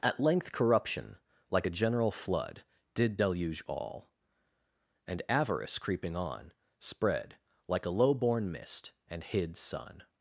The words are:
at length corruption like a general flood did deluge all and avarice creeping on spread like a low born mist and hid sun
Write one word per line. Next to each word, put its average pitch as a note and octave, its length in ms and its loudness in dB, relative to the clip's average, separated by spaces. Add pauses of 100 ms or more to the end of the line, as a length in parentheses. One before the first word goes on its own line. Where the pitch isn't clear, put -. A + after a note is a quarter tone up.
at B2 160 0
length D#3 320 2
corruption A2 640 2 (320)
like F#2+ 180 2
a F#2 40 2
general A2+ 420 2
flood A#1 520 -4 (300)
did A2+ 240 2
deluge F2 520 0
all - 440 -8 (960)
and F2+ 220 -4
avarice A2+ 500 0
creeping F2+ 360 -2
on D2 380 -6 (260)
spread - 580 -2 (300)
like F2+ 180 0
a F2 60 0
low B2 220 4
born A#2 380 0
mist - 420 -8 (160)
and E2+ 140 -8
hid E2+ 340 -2
sun - 460 -10 (180)